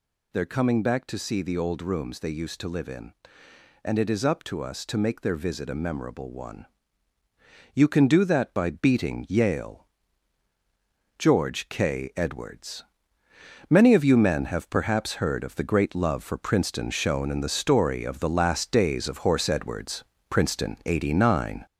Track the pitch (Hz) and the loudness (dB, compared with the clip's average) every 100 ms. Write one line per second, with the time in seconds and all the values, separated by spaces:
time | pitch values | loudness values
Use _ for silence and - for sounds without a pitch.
0 | _ _ _ 101 87 135 127 117 104 123 | _ _ _ -4 -2 0 2 2 0 -2
1 | - 104 - 104 87 87 85 82 85 90 | -4 -10 -4 -4 -2 -2 -2 -4 -4 -4
2 | 64 62 82 76 80 - 92 85 73 64 | -4 -8 -8 -6 -8 -8 -8 -8 -8 -12
3 | 58 _ - - - - _ _ - 110 | -14 _ -20 -20 -20 -20 _ _ -4 -2
4 | 104 104 135 165 - 85 64 - - 110 | 0 0 0 -2 -6 -8 -8 -10 -6 -2
5 | 107 117 113 82 87 73 64 71 85 76 | -2 -2 -4 -4 -4 -6 -8 -6 -4 -6
6 | 62 60 65 64 60 52 - _ _ _ | -8 -12 -12 -12 -14 -16 -20 _ _ _
7 | _ _ _ _ _ - _ - 147 156 | _ _ _ _ _ -20 _ 2 4 6
8 | 135 160 190 151 117 104 85 78 135 127 | 6 6 4 0 0 -2 -2 2 2 2
9 | 73 60 67 104 110 73 55 53 _ _ | -2 -6 -2 2 2 0 -6 -16 _ _
10 | _ _ _ _ _ _ _ _ _ _ | _ _ _ _ _ _ _ _ _ _
11 | _ _ 160 113 69 - - - 87 65 | _ _ 4 4 2 -6 -10 -2 -2 -2
12 | 65 - 82 71 57 - - - _ _ | -8 -4 -4 -4 -14 -14 -16 -16 _ _
13 | _ _ _ - - - - 165 240 208 | _ _ _ -20 -20 -20 4 8 8 8
14 | 143 123 101 76 69 85 - 101 85 110 | 8 6 6 4 0 -4 -2 -2 0 -2
15 | - - 85 65 65 - 73 104 101 90 | -4 -4 -2 -2 -6 -8 0 2 2 0
16 | 85 67 - 76 - 104 - - 60 - | -2 -2 -6 -8 0 0 0 -4 -6 -4
17 | 92 69 71 71 73 - - 131 78 64 | -2 -2 -2 -4 -4 -4 2 2 2 -2
18 | 58 67 80 85 85 82 - 120 87 64 | -6 -4 -2 0 0 -2 0 2 2 -2
19 | 71 65 95 80 - 73 - 53 52 - | -6 -2 0 0 0 -2 -4 -10 -10 -12
20 | _ _ _ - 78 - 53 - - 82 | _ _ _ 0 0 -2 -6 -6 -4 -2
21 | 73 80 117 82 55 52 - | 0 2 4 2 -2 -10 -16